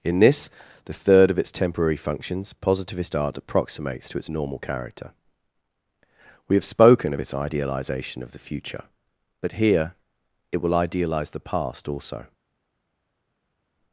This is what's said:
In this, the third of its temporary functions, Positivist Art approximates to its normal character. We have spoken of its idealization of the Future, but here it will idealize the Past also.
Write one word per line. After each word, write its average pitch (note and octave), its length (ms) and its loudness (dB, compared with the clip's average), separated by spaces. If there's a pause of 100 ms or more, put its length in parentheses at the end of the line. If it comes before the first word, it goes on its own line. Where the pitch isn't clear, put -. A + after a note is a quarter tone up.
In F2 160 0
this, B2 300 6 (360)
the E2 80 -10
third F#2+ 360 6
of F2 80 0
its - 140 -2
temporary E2 440 -2
functions, F2+ 580 -8
Positivist F#2+ 640 -2
Art D2 220 -2
approximates - 720 -4
to - 80 -6
its - 120 -6
normal D2 320 -4
character. B1 520 -10 (1400)
We G2 80 2
have G2 100 4
spoken A2+ 480 6
of C#2+ 80 -4
its C#2 140 -8
idealization C2+ 880 -4
of A#1+ 100 -12
the B1 80 -18
Future, - 440 -10 (580)
but F2+ 120 -4
here F2+ 420 2 (560)
it F2 60 -4
will E2+ 180 0
idealize E2+ 560 0
the D2 80 -10
Past C#2+ 480 -6
also. C#2 400 -8 (1700)